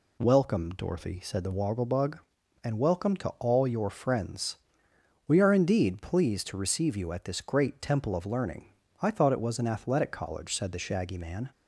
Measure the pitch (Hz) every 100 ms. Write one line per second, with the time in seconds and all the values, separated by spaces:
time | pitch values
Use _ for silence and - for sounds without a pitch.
0 | _ _ 107 135 131 95 85 90 92 90
1 | 87 90 - 101 92 95 101 113 120 131
2 | 143 - _ _ _ _ 120 107 147 180
3 | 202 190 - - 120 123 135 117 101 -
4 | - 123 87 98 - - _ _ _ _
5 | _ _ - 170 202 202 170 220 107 92
6 | - 180 147 101 - 98 98 - 160 101
7 | 87 87 - - - 135 135 - - 143
8 | 117 90 95 120 110 - - _ _ _
9 | 208 - 143 131 117 113 117 110 - 139
10 | 151 - 82 80 80 - 98 90 - 95
11 | 92 92 82 92 127 _